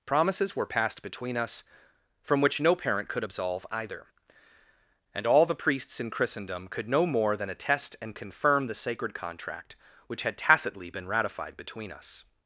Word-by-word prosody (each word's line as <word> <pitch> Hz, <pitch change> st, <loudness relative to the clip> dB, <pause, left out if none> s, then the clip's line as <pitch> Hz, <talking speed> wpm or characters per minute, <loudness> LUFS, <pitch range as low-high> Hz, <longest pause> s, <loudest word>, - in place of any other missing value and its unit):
Promises 175 Hz, +7 st, +2 dB
were -, -, 0 dB
passed 110 Hz, -1 st, 0 dB
between 125 Hz, -1 st, -6 dB
us, 115 Hz, -2 st, -3 dB, 0.6 s
from 145 Hz, -1 st, +2 dB
which 145 Hz, +1 st, +4 dB
no 165 Hz, +4 st, +6 dB
parent 180 Hz, -, -1 dB
could -, -, -3 dB
absolve 90 Hz, 0 st, -4 dB
either; 110 Hz, 0 st, -6 dB, 1.1 s
and -, -, -3 dB
all 155 Hz, +3 st, +8 dB
the 170 Hz, -, 0 dB
priests 135 Hz, -5 st, -1 dB
in 115 Hz, -2 st, -4 dB
Christendom 95 Hz, -5 st, -3 dB
could 110 Hz, -, -6 dB
no 145 Hz, +7 st, +4 dB
more 110 Hz, -9 st, +2 dB
than 100 Hz, -1 st, -5 dB
attest 140 Hz, +9 st, 0 dB
and 110 Hz, -2 st, -9 dB
confirm 140 Hz, +8 st, +2 dB
the 110 Hz, -, -5 dB
sacred 115 Hz, -, -4 dB
contract 85 Hz, -1 st, -8 dB, 0.3 s
which -, -, -5 dB
had -, -, -2 dB
tacitly 90 Hz, -3 st, +5 dB
been 95 Hz, 0 st, -9 dB
ratified 110 Hz, 0 st, -1 dB
between 110 Hz, -3 st, -10 dB
us. -, -, -11 dB
115 Hz, 170 wpm, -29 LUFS, 100-145 Hz, 1.1 s, all